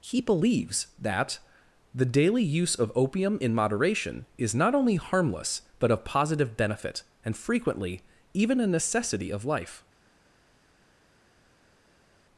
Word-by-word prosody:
He 250 - -1
believes 230 +1 +1
that - - -2 0.5
"The 130 0 +1
daily 160 - +4
use 175 -1 +2
of 115 -8 0
opium 190 +11 +1
in 120 -3 +1
moderation 110 - 0
is 115 -3 -1
not 130 - +4
only 250 -6 +4
harmless 180 -3 0 0.2
but - - +3
of - - +2
positive 145 -4 0
benefit, 105 -2 -3 0.2
and 110 -1 -4
frequently 95 - -3 0.3
even 230 +7 +2
a 225 - +2
necessity 190 - 0
of 105 +2 -6
life." 150 0 -4
155 Hz, 120 wpm, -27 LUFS, -, 0.5 s, daily